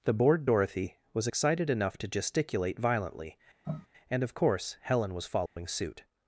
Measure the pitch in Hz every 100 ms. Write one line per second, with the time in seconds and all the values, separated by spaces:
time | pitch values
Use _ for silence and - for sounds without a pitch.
0 | - 110 127 165 131 110 98 95 92 _
1 | _ - 113 - 147 165 160 117 98 -
2 | 104 101 - 160 151 107 92 - 120 117
3 | 92 - 80 - _ _ - - - _
4 | _ 127 127 - 156 92 - - - 127
5 | 101 90 - 101 87 - 87 - 87 -
6 | _ _